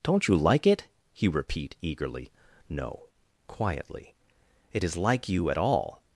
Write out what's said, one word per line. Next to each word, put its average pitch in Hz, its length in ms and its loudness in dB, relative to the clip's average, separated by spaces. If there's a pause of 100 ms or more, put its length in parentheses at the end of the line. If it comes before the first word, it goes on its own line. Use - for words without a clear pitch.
"Don't 196 240 2
you 101 80 6
like 85 300 4
it?" 101 200 4 (280)
he - 140 0
repeat 76 540 -2
eagerly. 69 500 -6 (380)
"No," 69 380 -8 (400)
quietly. - 680 -6 (580)
"It 98 100 0
is 85 140 -2
like 117 320 0
you 87 200 0
at 71 80 0
all." 82 440 -2 (140)